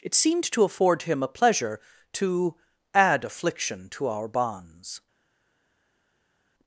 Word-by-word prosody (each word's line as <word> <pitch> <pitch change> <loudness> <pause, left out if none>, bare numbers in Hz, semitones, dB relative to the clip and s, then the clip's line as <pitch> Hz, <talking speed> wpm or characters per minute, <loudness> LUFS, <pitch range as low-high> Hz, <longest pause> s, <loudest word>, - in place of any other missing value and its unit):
It - - +1
seemed 335 +2 +7
to 225 - +3
afford 185 -2 +1
him 160 -5 -3
a 130 - -2
pleasure 215 - +1 0.3
to 180 -4 -2 0.4
"add 195 -1 +5
affliction 100 - -5
to - - -6
our 110 +1 -6
bonds." 95 -8 -6
170 Hz, 115 wpm, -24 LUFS, -, 0.4 s, seemed